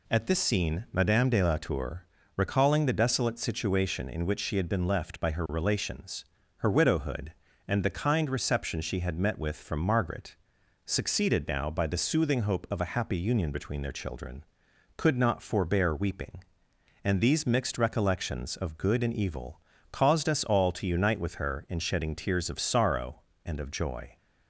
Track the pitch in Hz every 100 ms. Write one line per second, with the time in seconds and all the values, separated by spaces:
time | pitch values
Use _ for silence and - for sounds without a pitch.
0 | _ 113 - 185 - 98 82 80 - 90
1 | 92 110 127 113 87 78 - 67 64 87
2 | _ _ _ - 98 135 143 151 147 98
3 | 123 - 120 113 - - 104 95 95 -
4 | 65 71 85 101 - 101 87 95 90 98
5 | - - 82 78 85 80 90 104 - 69
6 | 80 - - _ _ _ 110 113 151 85
7 | 71 - 78 - _ _ - 101 92 -
8 | 143 156 151 131 - 123 - 82 80 92
9 | 90 80 101 - 78 73 - 76 90 113
10 | 80 - - - _ _ _ _ - -
11 | 98 - 208 101 73 69 73 82 80 -
12 | - 160 156 131 104 92 - 90 90 123
13 | 113 87 95 120 80 73 - 73 69 -
14 | - 62 65 67 - _ _ _ _ -
15 | 160 127 120 - - 107 85 101 90 76
16 | 101 - - - - _ _ _ _ _
17 | 98 98 117 151 131 120 - - 113 -
18 | 101 92 - 64 62 - 87 76 95 120
19 | 117 - 98 69 62 - _ _ _ -
20 | 135 160 160 151 - 101 92 - 92 87
21 | 101 110 85 - 71 69 - 85 - 87
22 | 80 76 - 90 82 71 - 123 101 65
23 | 62 - _ _ - 73 69 - 73 60
24 | 60 _ _ _